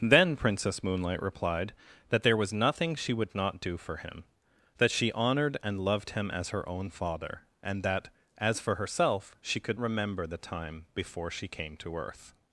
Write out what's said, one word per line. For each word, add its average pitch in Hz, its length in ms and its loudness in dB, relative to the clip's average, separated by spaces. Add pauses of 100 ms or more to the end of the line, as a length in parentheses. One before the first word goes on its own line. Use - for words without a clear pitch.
Then 151 340 8
Princess 101 480 0
Moonlight 90 380 0
replied 92 520 -2 (360)
that 110 140 2
there 113 140 8
was 104 140 2
nothing 123 440 2
she - 180 -2
would 113 220 -2
not 95 260 -2
do 87 160 -4
for 80 200 -8
him, - 260 -12 (540)
that 120 120 6
she 117 220 2
honored 135 500 2
and 101 180 -2
loved 98 320 0
him 101 200 -2
as 90 180 -2
her - 180 -4
own 90 220 -6
father, 82 520 -6 (200)
and 98 220 -4
that 95 260 0 (300)
as 110 200 2
for 104 160 0
herself 107 680 0
she - 180 -2
could 104 200 -2
remember 104 480 -2
the 82 100 -6
time 82 580 -8
before 85 360 -6
she - 160 -8
came 78 300 -10
to 82 180 -8
earth. - 380 -10 (200)